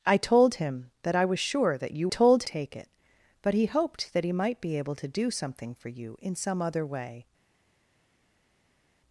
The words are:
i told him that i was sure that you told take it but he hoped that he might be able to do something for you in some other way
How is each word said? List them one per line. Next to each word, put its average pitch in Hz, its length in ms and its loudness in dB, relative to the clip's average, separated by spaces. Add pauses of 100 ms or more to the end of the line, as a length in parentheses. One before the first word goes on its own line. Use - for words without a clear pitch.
i 196 120 4
told 240 380 6
him 131 340 -6 (140)
that 170 120 -2
i 180 100 4
was 185 140 -2
sure 202 380 0
that - 140 -8
you 160 180 -2
told 240 420 6
take - 280 -8
it - 140 -14 (540)
but 202 100 2
he 214 120 4
hoped - 480 -2
that 175 100 0
he 175 80 -2
might 196 280 -2
be 160 160 -4
able 143 200 -4
to 143 120 -10
do 220 220 -2
something 127 460 -8
for - 140 -12
you 120 300 -12
in 185 140 -6
some 185 300 -4
other 160 220 -2
way 123 420 -10 (1800)